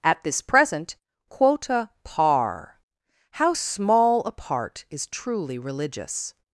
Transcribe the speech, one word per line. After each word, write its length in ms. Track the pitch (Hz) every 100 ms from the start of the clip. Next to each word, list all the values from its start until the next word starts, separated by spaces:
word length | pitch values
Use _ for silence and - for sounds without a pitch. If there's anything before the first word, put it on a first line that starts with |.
At 200 | 160 165
this 180 | 156 -
present, 540 | - 262 302 156 165 - _ _ _
quota 600 | - 262 294 - 240 220 _
par! 800 | - - 156 139 110 87 101 _ _ _ _ _ _
How 220 | - 330
small 680 | 339 - - 202 226 233 240 -
a 60 |
part 540 | - - 131 113 - -
is 160 | 143 -
truly 520 | - - 226 143 127
religious! 760 | 131 139 147 - 82 - - _ _